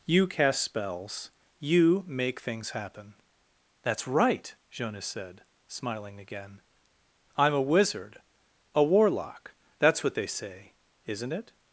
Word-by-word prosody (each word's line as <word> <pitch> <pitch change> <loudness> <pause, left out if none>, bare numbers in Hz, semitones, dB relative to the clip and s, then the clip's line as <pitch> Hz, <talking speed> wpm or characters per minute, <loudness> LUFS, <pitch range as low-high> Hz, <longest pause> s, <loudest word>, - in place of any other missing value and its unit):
"You 180 +4 +6
cast 140 -7 +2
spells. 100 -2 -6 0.3
You 170 +5 +5
make 130 -4 -3
things 115 -2 -6
happen." 105 0 -10 0.7
"That's - - -2
right," - - +2 0.2
Jonas 105 -5 -7
said, 95 0 -9 0.2
smiling 105 -4 -8
again. 100 0 -13 0.7
"I'm 145 +1 +5
a 140 - +2
wizard. 170 +9 +2 0.5
A 150 - +6
warlock. 200 +6 +2 0.3
That's - - +5
what - - 0
they - - -2
say, - - -8 0.3
isn't 115 +6 -6
it?" 210 +8 -7
125 Hz, 125 wpm, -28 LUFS, 105-160 Hz, 0.7 s, You